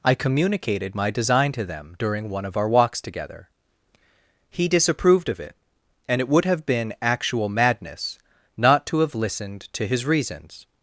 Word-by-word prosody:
I 130 0 +5
communicated 130 - -1
my 100 0 -1
design 125 +6 +2
to 115 -5 -4
them 80 -2 -12
during 105 0 -3
one 100 0 -6
of 95 0 -9
our 105 +1 0
walks 120 0 +4
together. - - -11 1.0
He 175 0 -1
disapproved 175 +1 +4
of - - -4
it, - - -13 0.5
and 125 0 +1
it 130 - -3
would 165 +5 +4
have 180 -4 0
been 115 -5 -1
actual 120 -2 0
madness 120 +4 0 0.4
not 130 +6 +5
to 160 - 0
have 155 -5 0
listened 100 -3 -5
to - - -3
his 125 0 -1
reasons. 150 -3 -3
120 Hz, 165 wpm, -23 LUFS, 105-150 Hz, 1.0 s, I